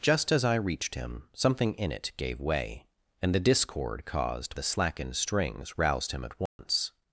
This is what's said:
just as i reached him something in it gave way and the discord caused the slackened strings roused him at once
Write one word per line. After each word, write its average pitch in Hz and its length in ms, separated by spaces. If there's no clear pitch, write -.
just 151 300
as 143 120
i 117 120
reached 98 400
him - 360
something 123 440
in 95 160
it 53 260
gave 62 220
way 67 480
and 90 140
the 98 40
discord 76 640
caused 62 520
the 69 80
slackened 73 560
strings - 600
roused 71 320
him 65 120
at 60 160
once - 520